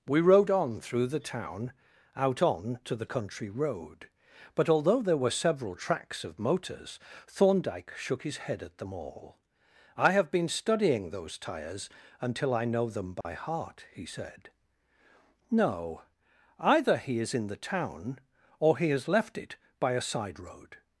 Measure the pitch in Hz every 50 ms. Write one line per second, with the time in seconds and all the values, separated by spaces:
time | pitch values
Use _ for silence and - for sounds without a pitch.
0 | _ - 139 160 170 180 190 202 202 196 196 190 165 123 110 85 - - - 120
1 | 123 127 151 151 - - - 120 95 73 85 98 117 123 - _ _ _ _ _
2 | _ _ _ - 135 135 127 - 180 160 110 82 92 120 123 - _ - 127 107
3 | 110 - - 131 104 92 - - 113 101 98 123 151 151 117 87 80 78 80 _
4 | - _ _ _ _ _ - - - - _ - 156 165 160 156 143 170 220 269
5 | 226 185 165 143 127 120 - - - 170 160 135 123 98 87 - - - 170 -
6 | - _ - - - 90 80 - 104 123 175 185 - - - - - - - -
7 | - - - - - - - - 202 190 196 190 - - 90 87 - - - -
8 | - - 131 127 - 151 131 - - - 123 92 - 82 _ - 104 95 95 87
9 | 78 67 - - - - - _ _ _ _ _ _ _ _ _ _ _ _ -
10 | 131 165 185 202 180 147 - 180 170 156 - - - - 220 214 214 170 127 107
11 | 95 82 92 95 82 - - - - - 92 80 76 80 95 101 - - - -
12 | - - - _ 127 123 113 - 147 139 123 113 120 120 117 117 120 117 104 110
13 | 92 92 90 - - 85 82 - - 156 160 165 123 - - - - - _ -
14 | - - - - 98 92 - - _ - _ _ _ _ _ _ _ _ _ _
15 | _ _ _ _ _ _ _ _ _ _ 226 226 208 151 98 85 85 82 80 -
16 | - _ _ _ _ _ _ _ _ _ _ - - 190 269 320 262 240 175 123
17 | - - 123 113 117 - - 123 107 101 101 - - - 202 185 156 101 73 78
18 | 98 120 135 - _ _ _ _ _ _ _ _ 156 160 156 - 175 156 139 131
19 | - - 180 226 220 - _ - - - - _ _ _ _ _ - 127 123 123
20 | - - - 127 107 98 73 - 87 - - - - _ - - _ _ _ _